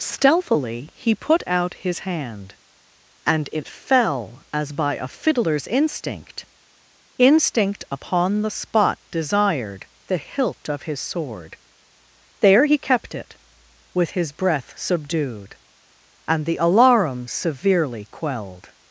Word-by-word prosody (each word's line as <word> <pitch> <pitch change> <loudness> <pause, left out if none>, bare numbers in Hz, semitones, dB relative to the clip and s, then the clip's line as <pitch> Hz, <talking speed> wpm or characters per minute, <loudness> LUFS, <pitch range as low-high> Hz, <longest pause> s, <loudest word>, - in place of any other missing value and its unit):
Stealthily 155 - +1
he 230 - +1
put 320 +9 +1
out 180 0 0
his 180 -1 -4
hand, 120 - -7 0.7
and 155 -1 +1
it 155 -2 -5
fell 145 - 0
as 150 -1 -3
by 145 -1 -1
a 130 - -6
fiddler's 165 - 0
instinct 295 +6 -3 0.7
instinct 250 -7 +4
upon 180 +8 0
the 215 - -1
spot 215 0 +1
desired 160 - -1 0.2
the 185 - 0
hilt 235 - -4
of 150 +2 -5
his 145 -3 -4
sword. 115 - -7 0.8
There 200 +8 +7
he 300 0 +4
kept 260 -3 0
it - - -10 0.6
with 175 -2 0
his 170 -6 -2
breath 155 -4 -1
subdued, 145 - -3 0.7
and 160 -1 +1
the 165 +1 -1
alarum 175 - +5
severely 150 - -1
quelled. 110 - -8
165 Hz, 115 wpm, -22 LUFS, 140-205 Hz, 0.8 s, There